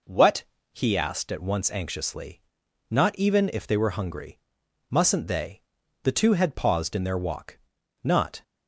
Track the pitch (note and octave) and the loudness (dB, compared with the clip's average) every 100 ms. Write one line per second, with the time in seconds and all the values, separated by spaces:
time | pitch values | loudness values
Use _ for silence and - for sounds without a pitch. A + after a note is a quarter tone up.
0 | - F#2+ F3+ - - _ _ - A#2+ F#2+ | -6 6 6 6 -14 _ _ -2 0 0
1 | D2 - - G2+ F#2 G2+ - G2+ D#2+ D#2+ | -2 -6 -8 -6 -2 -2 -2 -6 -6 -6
2 | - - D2+ - _ _ _ _ _ A2+ | -8 -8 -12 -16 _ _ _ _ _ 0
3 | D#3+ - G3+ G3+ G3+ G2+ - G#2+ G#2+ G2+ | 0 0 2 2 0 -4 -2 0 0 -2
4 | F#2 D#2 C#2+ - _ _ _ _ _ C3 | -6 -6 -12 -18 _ _ _ _ _ 0
5 | F3+ F3 F2+ F2 D#2+ F#2+ _ _ _ _ | 2 0 -2 -4 -4 -12 _ _ _ _
6 | C3+ - A3+ F#3 F3+ - A#2 E2+ D#2+ G2 | -2 2 2 4 2 0 0 2 0 -4
7 | F#2 F#2 F2 D#2 - - _ _ _ _ | -2 -2 -2 -6 -10 -20 _ _ _ _
8 | C3+ E3 - - _ _ | 0 0 0 -8 _ _